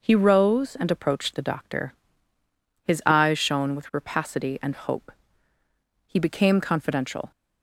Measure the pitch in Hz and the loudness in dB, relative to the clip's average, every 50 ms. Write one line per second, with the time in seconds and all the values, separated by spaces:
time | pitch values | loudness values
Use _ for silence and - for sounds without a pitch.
0 | _ - 226 208 196 202 196 190 196 202 220 254 277 - - - 180 170 175 _ | _ 4 4 4 6 6 6 6 6 4 2 0 -2 -6 -6 -6 -4 -4 -4 _
1 | - 151 139 - - - _ - 143 135 - - _ _ - - - 139 _ _ | -2 -2 -2 -2 -6 -6 _ -6 -6 -6 -8 -8 _ _ -6 -6 -6 -8 _ _
2 | _ _ _ _ _ _ _ _ _ _ _ _ _ _ _ _ _ - 170 156 | _ _ _ _ _ _ _ _ _ _ _ _ _ _ _ _ _ -2 -2 0
3 | - - 156 151 151 156 156 - - - 147 139 139 139 139 143 - - - 147 | 2 4 4 4 4 2 0 -2 -2 -2 -2 -2 -2 -2 -4 -6 -8 -8 -8 -8
4 | _ - - 160 156 - - 135 139 135 135 - - 139 139 - - - 131 - | _ -4 -6 -6 -6 -4 -8 -6 -6 -6 -8 -6 -6 -8 -8 -6 -6 -6 -6 -6
5 | _ - _ _ _ _ _ _ _ _ _ _ _ _ _ _ _ _ _ _ | _ -18 _ _ _ _ _ _ _ _ _ _ _ _ _ _ _ _ _ _
6 | _ _ _ 185 160 156 - - 202 196 196 196 - - 170 156 - - 143 139 | _ _ _ -2 -2 -2 0 2 2 4 4 2 0 0 -2 -2 -2 -2 -4 -2
7 | 131 - - - - - _ _ _ _ _ _ | -4 -4 -8 -10 -10 -12 _ _ _ _ _ _